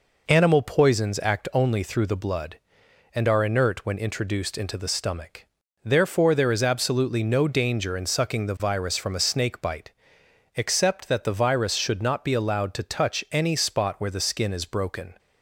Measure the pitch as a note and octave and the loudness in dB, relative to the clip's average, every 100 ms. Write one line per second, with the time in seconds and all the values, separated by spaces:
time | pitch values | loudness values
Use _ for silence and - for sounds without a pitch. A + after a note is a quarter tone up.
0 | _ _ - D#3 F3 D3+ - - C#3+ A2 | _ _ 2 4 6 4 4 4 6 4
1 | G#2 G2+ A2 G2+ - B2+ B2+ A2 F#2 - | 0 -2 -2 -2 -2 0 2 0 -2 -2
2 | G2+ G2 G2 F2+ D#2 - _ _ _ _ | 0 -2 -2 -4 -6 -14 _ _ _ _
3 | _ A#2+ A2+ G#2+ G#2+ A#2 B2 F#2 - G2 | _ -2 2 2 2 2 2 0 -4 -4
4 | G#2+ - G2+ G2+ F#2+ - G2 G2 F#2 - | -4 -4 -2 -2 -4 -6 -8 -6 -6 -4
5 | - F2 D#2+ - _ _ _ _ A2 C#3+ | -4 -6 -10 -20 _ _ _ _ 0 2
6 | F#3 - E3 C#3+ C3 A2 B2+ B2 - B2+ | 2 4 4 4 2 2 2 0 0 0
7 | C3 A#2 A2 B2 D3+ C3+ B2 A#2+ G2 F#2 | 0 0 2 2 2 2 0 0 -2 -4
8 | F#2 - B2 A#2 G#2 F#2+ G#2 G2+ F2+ - | -2 -2 -2 -2 -2 -2 -2 0 -2 -4
9 | G#2 F#2 - C3+ B2 - F2 D#2 - _ | -4 -2 -2 0 -2 -2 -6 -6 -12 _
10 | _ _ _ _ _ - - - F#3 F#3+ | _ _ _ _ _ -6 -2 2 0 0
11 | - B2 - G2+ A#2+ C3 G#2 - - G2 | -4 -2 -2 0 2 2 0 -2 -2 -2
12 | A#2 C#3+ - B2 G#2+ G#2 G2 - - - | -2 -2 -2 0 0 -2 -2 -6 -8 -2
13 | D3 - - D3 E3 D#3 - - G2+ - | -2 -2 -4 -2 0 -2 -2 0 -2 -2
14 | G2+ F#2 - - G#2+ F#2 E2+ G2+ F#2+ - | -6 -2 -4 -2 -2 -4 -4 -4 -4 -6
15 | F2+ - _ _ | -14 -18 _ _